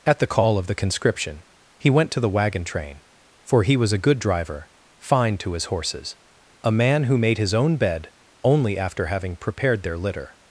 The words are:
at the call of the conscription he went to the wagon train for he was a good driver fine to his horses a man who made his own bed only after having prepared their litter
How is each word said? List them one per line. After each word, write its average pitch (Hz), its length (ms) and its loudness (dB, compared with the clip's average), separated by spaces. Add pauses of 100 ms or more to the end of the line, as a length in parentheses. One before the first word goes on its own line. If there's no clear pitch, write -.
at 151 140 4
the - 80 0
call 113 320 2
of 92 80 -2
the 92 80 -4
conscription 90 680 -2 (340)
he 143 140 2
went 151 200 2
to - 80 -4
the 117 100 0
wagon 101 340 0
train 73 380 -10 (420)
for 123 180 4
he 131 160 2
was 110 160 2
a 104 60 0
good 139 180 2
driver 85 540 -4 (260)
fine 117 420 0
to 90 140 -4
his 82 120 -4
horses - 520 -8 (460)
a 117 80 2
man 127 320 2
who 127 160 2
made 113 180 2
his 104 160 0
own 143 240 2
bed 85 340 -2 (320)
only 127 360 2
after 92 280 -4
having 92 300 -4
prepared 113 460 -2
their 85 160 -6
litter 85 380 -8 (140)